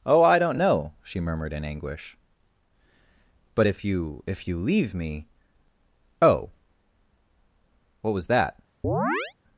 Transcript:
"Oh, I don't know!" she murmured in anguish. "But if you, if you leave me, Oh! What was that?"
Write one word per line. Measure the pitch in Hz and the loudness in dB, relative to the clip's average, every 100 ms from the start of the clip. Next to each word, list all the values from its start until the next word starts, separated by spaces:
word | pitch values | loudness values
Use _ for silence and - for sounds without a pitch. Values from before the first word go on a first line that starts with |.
"Oh, | - 156 | 4 6
I | 170 175 | 6 4
don't | 170 143 | 2 0
know!" | 185 104 76 - | 2 2 -2 -14
she | - 92 | -10 -6
murmured | 85 80 78 | -4 -4 -6
in | 76 | -6
anguish. | 76 76 71 76 - - _ _ _ _ _ _ _ _ _ _ _ _ _ | -8 -8 -10 -12 -16 -20 _ _ _ _ _ _ _ _ _ _ _ _ _
"But | - | 2
if | 104 95 | 2 2
you, | 101 92 80 73 | -2 -2 -4 -8
if | - 92 - | -10 -8 -6
you | 87 | -4
leave | 104 214 127 | 0 0 0
me, | 90 80 76 73 _ _ _ _ _ _ _ _ _ | -4 -6 -8 -14 _ _ _ _ _ _ _ _ _
Oh! | 160 82 - _ _ _ _ _ _ _ _ _ _ _ _ _ _ _ | 4 4 -2 _ _ _ _ _ _ _ _ _ _ _ _ _ _ _
What | 110 | -4
was | 101 80 | -4 0
that?" | 123 80 - _ _ - - 359 466 587 _ _ | 0 0 -4 _ _ -4 -2 -2 -4 -6 _ _